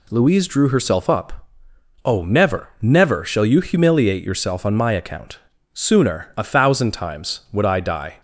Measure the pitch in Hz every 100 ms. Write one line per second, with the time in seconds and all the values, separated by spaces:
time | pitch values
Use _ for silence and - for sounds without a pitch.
0 | _ 110 131 196 180 139 139 131 - 92
1 | - 123 - - - - - _ _ _
2 | - 104 82 127 185 92 - _ 110 160
3 | 185 87 - 110 107 151 - 175 165 160
4 | 110 95 92 92 101 92 104 107 117 98
5 | - 73 57 - _ _ _ - - 214
6 | 123 78 - - 107 139 135 135 117 -
7 | 85 76 - - _ 101 104 92 90 80
8 | 73 -